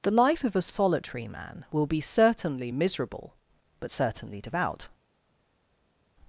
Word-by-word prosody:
The 200 - 0
life 260 +8 +3
of 235 -6 -2
a 185 - +1
solitary 160 - +2
man 105 - -15
will 150 -1 0
be 155 +1 -3
certainly 165 - +2
miserable, 135 - -4 0.5
but - - -5
certainly 100 -1 0
devout." - - -5
165 Hz, 125 wpm, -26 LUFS, 130-215 Hz, 0.5 s, life